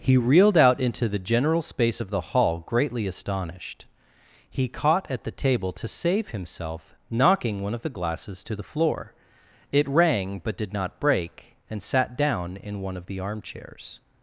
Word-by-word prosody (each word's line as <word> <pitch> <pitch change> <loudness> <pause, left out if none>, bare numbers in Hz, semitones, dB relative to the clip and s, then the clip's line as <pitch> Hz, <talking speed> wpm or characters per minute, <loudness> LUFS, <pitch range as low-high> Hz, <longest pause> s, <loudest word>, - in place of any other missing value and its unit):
He 130 -1 +5
reeled 170 - +6
out 130 -4 +7
into 120 -1 0
the 105 -1 -3
general 125 - +2
space 115 -6 0
of 115 -5 -5
the 100 -2 -1
hall, 85 0 +1
greatly 120 -2 0
astonished. 95 -2 -6 0.6
He 130 -2 -2
caught 160 +9 +1
at 125 - -5
the 110 - -4
table 120 -10 0
to - - -7
save 195 - 0
himself, 80 -4 -7 0.2
knocking 120 - +3
one 100 +3 -3
of 115 - -9
the - - -2
glasses 90 - -5
to 110 - -4
the 105 - -8
floor 155 - -2 0.6
it 145 +1 +3
rang 105 - +2
but 110 -4 -4
did 105 -2 -5
not 95 -3 -4
break 130 -13 -1
and 105 -3 -6
sat 130 -1 +1
down 95 -12 -1
in 105 0 -8
one 95 -1 -6
of 90 - -10
the 95 0 -7
armchairs. 100 +2 -9
110 Hz, 175 wpm, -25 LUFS, 95-135 Hz, 0.6 s, out